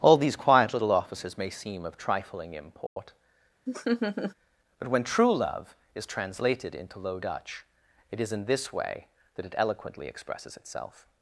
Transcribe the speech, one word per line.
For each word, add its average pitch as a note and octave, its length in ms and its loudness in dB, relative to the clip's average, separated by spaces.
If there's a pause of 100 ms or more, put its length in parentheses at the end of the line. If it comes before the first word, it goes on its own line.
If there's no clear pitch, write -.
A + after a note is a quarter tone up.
All D#3 160 12
these C3 180 2
quiet B2+ 380 6
little A2 180 2
offices F#2 460 0
may G2 140 -6
seem F#2+ 340 -10
of E2 100 -8
trifling F#2 600 -6
import, - 580 -14 (1600)
but C3 100 -8
when B2 160 2
true A3+ 320 4
love G2 380 -4 (220)
is A2 100 -8
translated A2+ 720 -2
into F#2+ 240 -12
Low F#2 200 -4
Dutch F2+ 480 -8 (460)
it G#2 80 -6
is A2 140 -2
in G#2 140 -4
this C3 260 -2
way - 340 -6 (300)
that - 80 -8
it F#2 120 -12
eloquently G#2 500 -4
expresses - 480 -12
itself. - 520 -14 (160)